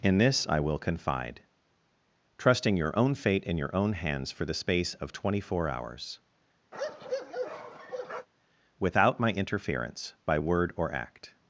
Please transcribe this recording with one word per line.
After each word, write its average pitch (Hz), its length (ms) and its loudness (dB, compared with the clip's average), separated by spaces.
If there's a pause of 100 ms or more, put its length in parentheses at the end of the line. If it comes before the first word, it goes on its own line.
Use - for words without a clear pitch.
In 95 140 6
this 127 320 4
I 78 100 2
will 76 200 0
confide, 69 600 -4 (960)
trusting 120 360 4
your 78 220 2
own 131 160 4
fate 98 300 2
in 85 160 0
your 71 160 -2
own 101 180 2
hands 76 380 -2
for - 140 -4
the 76 80 -4
space 87 420 0
of 73 160 -8
twenty 101 280 -2
four 87 300 -2
hours, 60 480 -8 (2500)
without 101 400 4
my 117 120 2
interference 85 840 -4 (100)
by 78 140 2
word 85 400 2
or 82 160 -2
act." - 400 -10 (160)